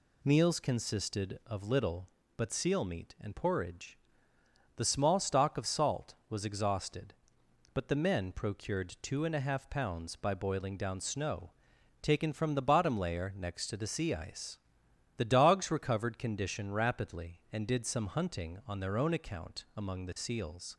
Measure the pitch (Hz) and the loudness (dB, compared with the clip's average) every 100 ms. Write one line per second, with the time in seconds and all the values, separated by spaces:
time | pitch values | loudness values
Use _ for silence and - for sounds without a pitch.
0 | _ _ 139 147 170 156 - 120 - 107 | _ _ 4 6 6 4 0 0 0 -2
1 | - 104 95 - - 104 101 135 104 85 | -2 -2 -2 -6 -6 -6 2 2 2 -2
2 | 92 _ _ - 113 - 170 190 101 85 | -10 _ _ -6 -4 0 0 2 0 -4
3 | - - 104 - 175 175 87 85 - - | -10 -12 -10 -2 0 0 -2 -8 -16 -18
4 | _ _ _ _ _ _ _ - 120 139 | _ _ _ _ _ _ _ -2 0 4
5 | 147 190 - 131 151 - 117 - 147 95 | 4 4 4 4 4 2 -4 2 2 0
6 | - - _ 110 104 101 104 98 - 95 | -8 -20 _ -4 -4 0 2 2 -2 -12
7 | 95 - _ _ _ _ _ - - 147 | -14 -20 _ _ _ _ _ -6 0 2
8 | 180 156 92 - 107 101 - 98 90 - | 2 2 0 -4 -4 -4 -4 -2 -4 -8
9 | - 139 165 156 135 139 - 143 117 85 | -4 -2 0 0 0 -2 -2 -4 -2 -4
10 | 82 - 104 95 98 95 95 98 98 95 | -6 -4 -2 0 0 0 -2 -4 -4 -4
11 | - 135 151 95 87 _ _ _ _ _ | -4 -2 -2 -4 -8 _ _ _ _ _
12 | - 151 156 143 160 139 131 151 175 110 | 2 2 2 0 0 2 6 6 6 2
13 | 87 85 95 98 87 - - 101 107 - | 0 0 -4 -4 -6 -6 -8 -4 -4 -2
14 | 165 87 80 - - - _ _ _ _ | -2 -2 -6 -10 -12 -14 _ _ _ _
15 | _ - 113 127 151 190 - 156 - 110 | _ -6 4 8 8 6 2 -2 2 0
16 | 117 110 117 101 95 - 101 101 117 - | 0 -2 -4 -2 -2 -2 -4 2 2 0
17 | 123 87 85 85 _ 110 107 123 - 127 | -6 -6 -10 -12 _ -4 0 0 0 -2
18 | 101 151 175 - 82 92 - 98 95 104 | -2 -2 -2 -4 -6 -8 -8 -4 -2 0
19 | 156 165 - 87 82 - - - 98 92 | 0 -2 -4 -10 -10 -14 -12 -8 -4 -4
20 | 92 - - 117 80 87 - | -6 -6 -4 -4 -4 -8 -14